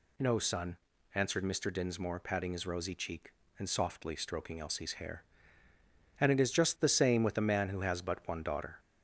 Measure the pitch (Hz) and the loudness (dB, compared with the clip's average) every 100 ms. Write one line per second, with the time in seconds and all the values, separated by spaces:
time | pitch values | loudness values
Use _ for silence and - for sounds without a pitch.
0 | _ _ 131 113 - - 90 85 _ _ | _ _ 2 2 0 -2 -4 -8 _ _
1 | _ 98 98 98 95 - 104 92 90 87 | _ -2 0 0 -2 -2 -2 -2 -4 -4
2 | 90 87 - 92 90 90 87 87 87 87 | -4 -6 -4 -4 -2 -4 -4 -4 -6 -6
3 | - 82 - _ _ - 98 - 87 - | -8 -10 -14 _ _ -8 -4 0 0 -2
4 | 80 78 - 82 - 82 78 - 80 - | -8 -6 -4 -6 -6 -10 -6 -6 -8 -8
5 | 82 82 _ _ - - - _ _ _ | -10 -10 _ _ -20 -20 -20 _ _ _
6 | _ - 143 135 127 - 165 - 147 - | _ 0 4 4 4 4 2 2 2 6
7 | 131 117 113 110 107 101 98 95 95 87 | 6 6 4 2 2 2 2 0 -2 -2
8 | 90 87 - 82 80 73 - - _ _ | -2 -4 -4 -4 -2 -2 -4 -14 _ _